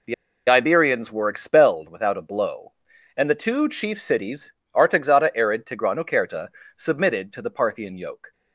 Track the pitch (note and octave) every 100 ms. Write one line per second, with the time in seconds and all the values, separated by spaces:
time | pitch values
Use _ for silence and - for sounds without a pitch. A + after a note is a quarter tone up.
0 | - A#2 _ _ - B2+ B2 E3+ D3 B2
1 | A2 G#2+ G#2 G#2 - D3+ C3+ E2 D#2+ -
2 | G#2 F#2+ D#2+ G2+ F#2 C2+ - _ _ _
3 | _ - D3 D3+ A3+ C4 D4+ - G#3+ G#3
4 | - A#2 G#2 C#3+ - _ _ - E3+ F3+
5 | C#3 C#3+ D#3 A2+ G#2+ A2 - A2+ G#2+ A#2
6 | E3+ B2 F#2 E2 F2+ _ - - - D3
7 | F#3 G#2 F#2+ B2 A2+ - A#2 G#2+ G2+ F#2
8 | E2 C2 - _ _